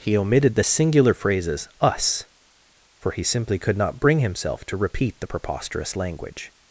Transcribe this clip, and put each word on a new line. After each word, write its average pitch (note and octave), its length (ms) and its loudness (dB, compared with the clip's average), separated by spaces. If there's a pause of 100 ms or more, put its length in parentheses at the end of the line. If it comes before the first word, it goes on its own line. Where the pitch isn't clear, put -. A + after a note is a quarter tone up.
He G#2 160 2
omitted A2+ 380 4
the G#2 80 4
singular D3 520 4
phrases F2 540 -2 (140)
us, - 460 0 (720)
for F#2 100 -2
he F2 140 -6
simply A2 340 -2
could G#2 180 0
not G2+ 220 -2
bring D3+ 220 4
himself - 460 -4
to G2 100 -6
repeat G2+ 420 -2
the F#2 80 -8
preposterous - 720 -8
language. - 560 -8 (180)